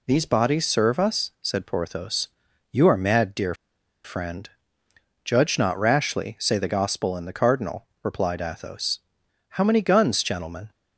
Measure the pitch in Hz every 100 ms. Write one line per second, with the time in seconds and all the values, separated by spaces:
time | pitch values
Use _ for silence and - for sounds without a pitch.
0 | - 143 - 113 120 151 - - 110 123
1 | 202 - - _ - 98 - 90 85 85
2 | 92 - - _ _ _ _ 117 175 104
3 | 95 117 104 101 92 82 _ _ _ _
4 | - 98 87 90 - _ _ _ _ _
5 | _ _ - 120 160 - 98 92 110 139
6 | - - 101 - - 107 90 101 98 -
7 | 98 90 87 - 120 135 92 - _ _
8 | 107 - 90 87 82 80 - 95 - -
9 | _ _ _ _ _ - 202 220 196 196
10 | 180 98 - 90 82 85 107 _ _